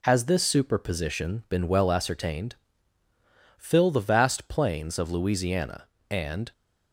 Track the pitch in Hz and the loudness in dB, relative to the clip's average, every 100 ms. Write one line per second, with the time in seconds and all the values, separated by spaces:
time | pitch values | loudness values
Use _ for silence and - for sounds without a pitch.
0 | - 127 120 180 - 143 131 104 - 85 | 4 2 4 0 2 0 2 -2 -2 -4
1 | 80 - 80 113 - 90 87 95 95 87 | -4 -4 -6 -6 -4 -2 2 2 2 0
2 | - 90 85 76 117 - _ _ _ _ | -2 -6 -6 -6 -8 -12 _ _ _ _
3 | _ _ _ _ _ _ - 165 180 135 | _ _ _ _ _ _ 2 4 4 0
4 | 104 110 131 - - - 131 78 78 92 | 2 4 4 0 -6 -2 -2 -2 -6 -4
5 | 82 87 95 98 90 90 73 - - _ | -2 -2 0 -2 -2 -2 -4 -10 -20 _
6 | _ 101 76 87 113 _ _ _ _ | _ -6 -4 -6 -8 _ _ _ _